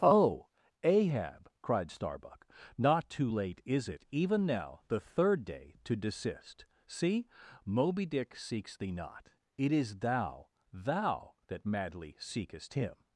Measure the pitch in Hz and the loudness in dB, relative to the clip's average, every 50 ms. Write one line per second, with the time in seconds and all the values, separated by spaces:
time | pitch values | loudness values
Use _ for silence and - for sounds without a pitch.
0 | - 180 208 214 185 120 82 - - _ _ _ _ _ _ _ - 160 190 214 | 8 8 8 8 8 6 2 -2 -10 _ _ _ _ _ _ _ 2 4 6 6
1 | 214 175 143 113 85 73 67 - - - _ _ - - 120 101 87 76 - - | 4 4 2 0 -2 -4 -10 -14 -20 -20 _ _ -2 0 0 0 0 -4 -6 -6
2 | - 78 71 - - - - - - _ - - - - - - 117 139 156 170 | -6 -6 -6 -8 -12 -16 -20 -20 -20 _ -20 -20 -20 -14 -4 2 4 4 4 4
3 | 160 _ - - 139 120 110 107 98 92 87 - _ - 131 143 120 - 80 - | 0 _ -2 0 0 0 2 0 -2 -2 -6 -10 _ -2 -2 0 0 -4 -10 -12
4 | - _ - 147 175 185 214 214 196 175 127 98 76 67 67 - _ _ 117 107 | -12 _ -2 0 0 2 2 2 2 0 0 -2 -4 -8 -12 -18 _ _ -4 -4
5 | - - - - 175 202 202 156 107 92 73 67 67 73 - - _ - 120 104 | -4 -4 0 2 4 4 2 2 -2 -8 -10 -10 -12 -18 -20 -18 _ -4 -2 0
6 | 95 107 - - - 113 80 - - - - - - _ _ _ _ _ - - | 0 -4 -4 -2 -4 -4 -4 -4 -14 -20 -20 -20 -20 _ _ _ _ _ -6 -2
7 | 175 175 208 233 233 _ _ - - - - - _ 98 98 120 139 175 190 190 | 0 0 0 0 -2 _ _ -20 -20 -20 -20 -12 _ -2 2 2 2 2 2 -2
8 | 196 160 156 135 123 _ - - - - 127 110 101 - - _ 101 95 90 87 | -4 -2 -2 -4 -4 _ -10 -16 -8 -6 -6 -6 -6 -8 -10 _ -6 -6 -6 -6
9 | 82 - - - - - _ _ _ _ _ - 135 143 156 156 135 104 104 95 | -8 -10 -12 -16 -20 -20 _ _ _ _ _ -2 0 2 2 2 0 -2 -4 -4
10 | 120 117 123 127 104 80 64 64 - _ _ _ _ _ - 92 92 127 156 196 | -2 0 0 0 -2 -4 -6 -10 -18 _ _ _ _ _ -16 -6 -4 -2 -2 0
11 | 220 175 98 - - - _ _ _ - 95 87 _ 104 104 101 95 87 87 90 | 0 -2 -2 -4 -8 -16 _ _ _ -10 -10 -6 _ -2 -2 -2 -4 -6 -6 -10
12 | 82 78 - _ - - - 113 92 - - 80 - - - 139 127 - - _ | -12 -12 -14 _ -14 -8 -6 -6 -6 -6 -10 -16 -14 -6 -4 -4 -4 -4 -6 _
13 | _ _ _ | _ _ _